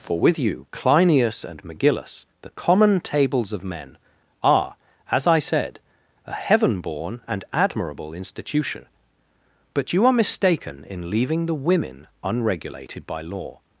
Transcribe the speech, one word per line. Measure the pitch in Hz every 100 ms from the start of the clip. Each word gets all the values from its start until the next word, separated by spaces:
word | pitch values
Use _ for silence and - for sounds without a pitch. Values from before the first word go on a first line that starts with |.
For | - 85
with | 120 120
you, | 117 67 -
Cleinias | - 127 151 180 147 117 -
and | - 82
Megillus, | - 80 143 101 - - - _
the | -
common | - - 190 214 190
tables | - 151 135 135 101
of | 101
men | 95 85 67 67 _ _ _ _
are, | 135 135 67 - _ _ -
as | 127 170
I | 165
said, | - 156 78 - _ _ _ _ -
a |
heaven | - - 220 180 95
born | 85 76 85 123 -
and | 101 -
admirable | 143 190 113 82 71 78
institution, | 82 92 - - 147 143 - - _ _ _ _ _ _ _ _
but | - 131
you | 180
are | 240
mistaken | 247 220 - 190 170 - 71 82
in | 92 87
leaving | 107 127 165 165
the |
women | 156 139 185 78 67 76 _
unregulated | 95 117 113 90 78 67 67 - -
by | 80
law. | 80 95 73 65 _ _